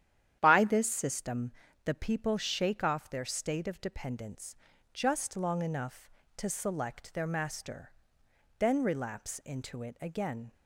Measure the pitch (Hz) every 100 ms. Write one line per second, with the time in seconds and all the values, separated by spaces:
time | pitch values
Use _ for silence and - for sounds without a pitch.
0 | _ _ _ _ 156 170 214 214 220 -
1 | 139 - - 120 120 - - _ - 151
2 | - 220 220 214 - - 185 208 165 151
3 | - 131 127 - - 156 170 175 185 -
4 | 135 120 110 - - - - _ _ -
5 | 247 294 - 190 175 175 165 151 127 -
6 | - - _ - 202 - 208 170 120 -
7 | - - 160 165 156 - - - - -
8 | _ _ _ _ _ _ 220 277 240 143
9 | 117 107 - - - 131 - 123 120 123
10 | 165 165 196 117 120 _